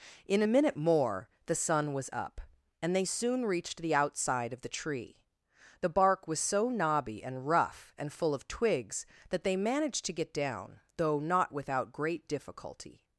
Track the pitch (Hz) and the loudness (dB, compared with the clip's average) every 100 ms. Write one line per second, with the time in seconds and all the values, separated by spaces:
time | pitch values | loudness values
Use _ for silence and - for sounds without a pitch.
0 | - - - 202 214 247 302 - 160 160 | -20 -20 0 2 6 6 4 2 4 4
1 | 123 95 - _ - 165 - 156 147 139 | 4 0 -8 _ -4 -2 2 2 2 -2
2 | 131 120 92 - - _ _ _ 165 185 | -4 -6 -6 -10 -16 _ _ _ 0 0
3 | 185 - 233 254 233 175 - - 165 143 | 0 -2 -2 0 0 -2 -4 -8 2 2
4 | 147 - - 127 117 123 - - 160 135 | 2 0 -2 -2 -2 -8 -8 -8 -4 -6
5 | 107 - _ _ _ _ - - 180 196 | -6 -16 _ _ _ _ -20 -4 0 4
6 | 190 190 - 156 - 202 240 233 160 151 | 4 4 -2 -4 0 2 2 2 2 2
7 | 123 107 127 131 135 165 123 - - - | 0 -10 -8 -6 2 4 4 -4 -20 -8
8 | 143 - 165 139 - - 226 151 104 - | -8 -2 0 0 -6 0 2 2 -2 -10
9 | - - - 180 196 185 208 277 302 - | -12 -20 -8 -4 0 0 0 0 -2 -2
10 | - 165 156 - 143 107 101 104 _ - | -4 -4 -4 -2 -2 -4 -10 -18 _ -2
11 | 156 151 151 180 - 143 135 131 113 135 | 0 0 2 2 2 -4 -2 -2 -2 -4
12 | 151 170 - 147 - - 76 - - - | -4 -4 -4 -6 -6 -14 -14 -14 -18 -20
13 | _ | _